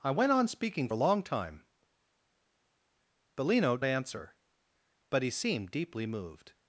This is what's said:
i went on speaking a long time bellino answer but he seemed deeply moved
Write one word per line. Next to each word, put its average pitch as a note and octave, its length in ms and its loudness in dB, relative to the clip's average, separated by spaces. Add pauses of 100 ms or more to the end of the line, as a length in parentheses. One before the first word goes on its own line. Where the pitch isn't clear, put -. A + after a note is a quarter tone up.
i C#3 60 0
went A3+ 220 4
on B3+ 160 4
speaking E3+ 440 -2
a A2+ 60 0
long F#3 260 4
time E2 420 -6 (1700)
bellino C#3 460 2
answer C3 500 -4 (720)
but C3+ 140 2
he B2+ 80 0
seemed A#2 400 -4
deeply A#2 380 -4
moved F#2+ 460 -10 (160)